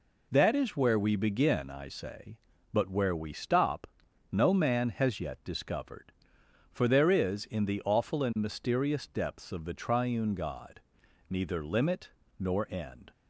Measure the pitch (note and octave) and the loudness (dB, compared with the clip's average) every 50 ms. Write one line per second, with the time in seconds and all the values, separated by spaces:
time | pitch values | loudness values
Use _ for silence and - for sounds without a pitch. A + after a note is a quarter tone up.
0 | _ _ _ _ _ _ B2 C3+ D#3 G#3 A#3+ C#4+ C#4 G#3 - D3 C3 B2 A2+ G#2+ | _ _ _ _ _ _ 4 6 6 6 4 2 0 0 0 2 4 4 4 4
1 | G2+ G#2+ G#2+ F#2+ A2 G#2+ G2+ A2 C#3+ D#3 B2 D#2 C#2 C2+ C#2 C#2 C#2 C#2 - - | 4 2 2 2 2 0 0 2 2 2 2 0 -2 -8 -10 -10 -10 -12 -12 -10
2 | - C2+ - - - - A2+ _ _ _ _ _ _ _ - G#2+ F#2+ F#2+ F#2 G2+ | -10 -10 -12 -12 -16 -16 -18 _ _ _ _ _ _ _ 0 0 0 0 0 0
3 | G2 F#2+ F2 D#2+ D#2+ D#2 D2 - - _ F3 F3 D#3 E2+ D2 - - - _ _ | 0 2 0 -2 -4 -6 -8 -10 -4 _ 2 2 2 2 -2 -6 -10 -18 _ _
4 | _ _ _ _ _ _ - F#2+ A#2+ E3 G3 F#3+ D#3+ C3 B2 A#2+ B2 A#2+ G2 - | _ _ _ _ _ _ 0 2 4 4 4 4 2 2 2 2 0 -2 0 0
5 | C3+ C3 A2 - F2 D2 C2 - _ - E2+ - - - F#2 D2 - - - - | 0 0 0 -2 -6 -6 -6 -8 _ -8 -8 -8 -6 -6 -6 -6 -6 -10 -16 -18
6 | - - _ _ _ _ _ _ _ _ _ _ _ _ _ - B2 A#2 B2+ C#3 | -18 -20 _ _ _ _ _ _ _ _ _ _ _ _ _ 0 2 4 6 6
7 | D3+ E3+ G3 F3 A2+ F#2 G2 G#2 - - A2+ A2 G#2 G2 G2+ G2 - G2+ G#2 A2+ | 6 6 4 4 2 2 0 -4 -6 -6 -2 0 0 0 0 -2 0 2 2 2
8 | A#2 - - D3 C#3 A#2+ A2+ A2 G#2+ G#2+ - - - B2+ A#2+ B2+ C#3 C#3+ D3 C3+ | 2 0 -2 -2 0 0 0 0 -2 -2 -4 -4 -2 0 0 0 0 0 -2 -4
9 | - - _ A2 F2+ D2 - - - - G2+ F2 D#2+ E2+ E2 - - - A#2 B2 | -6 -6 _ -2 -2 -2 -4 -8 -12 -8 -8 -6 -6 -6 -8 -6 -2 -2 0 0
10 | B2 B2 A#2+ A2+ A2 G#2+ G2+ F2+ E2 D2+ C2+ A#1+ B1 - - - _ _ _ _ | 0 0 -2 0 0 -2 -2 -2 -2 -4 -4 -6 -10 -14 -18 -20 _ _ _ _
11 | _ _ _ _ _ _ F#2 F#2 F#2+ D#2 F#2 E2 D2 D2+ F2+ A2+ C3+ E3+ F3+ - | _ _ _ _ _ _ -2 -2 0 0 -2 -4 -2 0 0 0 0 0 -2 -4
12 | - - _ _ _ _ _ - F#2+ F#2 F2+ G2+ G#2+ - G2+ F2+ D#2 C2 B1 A#1+ | -8 -20 _ _ _ _ _ -6 -2 0 0 0 -2 -4 -6 -8 -8 -8 -14 -18
13 | - - _ _ _ | -20 -20 _ _ _